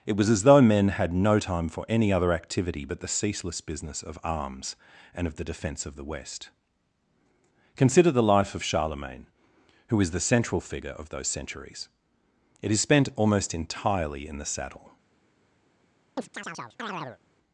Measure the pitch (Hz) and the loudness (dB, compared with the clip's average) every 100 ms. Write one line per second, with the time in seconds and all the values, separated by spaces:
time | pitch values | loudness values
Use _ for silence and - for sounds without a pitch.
0 | - 101 104 110 120 143 117 104 98 98 | -4 0 2 6 8 10 10 6 2 2
1 | 87 90 104 107 101 87 82 - - 113 | -2 2 4 4 2 -4 -4 -6 -2 0
2 | 107 92 87 82 - - 87 78 69 - | 2 2 2 0 -2 -4 -4 -6 -8 -10
3 | 87 - 104 101 90 - - 76 78 76 | -6 -4 -4 -4 -8 -10 -10 -10 -10 -12
4 | - 78 82 80 69 65 - - _ - | -12 -10 -6 -4 -6 -10 -14 -16 _ -20
5 | - - 87 76 80 80 80 73 - 73 | -16 -6 -6 -6 -10 -8 -8 -8 -12 -12
6 | 71 73 - - - _ _ _ _ _ | -12 -12 -12 -16 -18 _ _ _ _ _
7 | _ _ _ _ _ _ _ - 135 180 | _ _ _ _ _ _ _ 2 6 6
8 | 170 123 110 101 98 92 - 90 78 73 | 6 4 6 4 4 -4 -4 -2 -2 -6
9 | 67 64 - _ _ _ _ _ _ 110 | -10 -14 -20 _ _ _ _ _ _ 0
10 | 90 85 - 120 - 92 - 71 71 - | 2 0 2 2 2 -4 -6 -10 -10 -14
11 | 78 67 67 76 67 69 67 - - _ | -12 -8 -8 -8 -10 -14 -16 -18 -20 _
12 | _ _ _ _ _ _ 101 107 - 147 | _ _ _ _ _ _ -2 -2 4 4
13 | 131 - 107 101 - 85 80 - 110 95 | 4 0 2 2 0 -6 -8 -4 -2 0
14 | 76 71 73 71 73 - 67 - - _ | -4 -6 -10 -10 -8 -8 -10 -14 -20 _
15 | _ _ _ _ _ _ _ _ _ _ | _ _ _ _ _ _ _ _ _ _
16 | _ - - 226 196 170 120 - 220 185 | _ -12 -12 -14 -12 -12 -14 -12 -10 -8
17 | 139 98 _ _ _ | -10 -14 _ _ _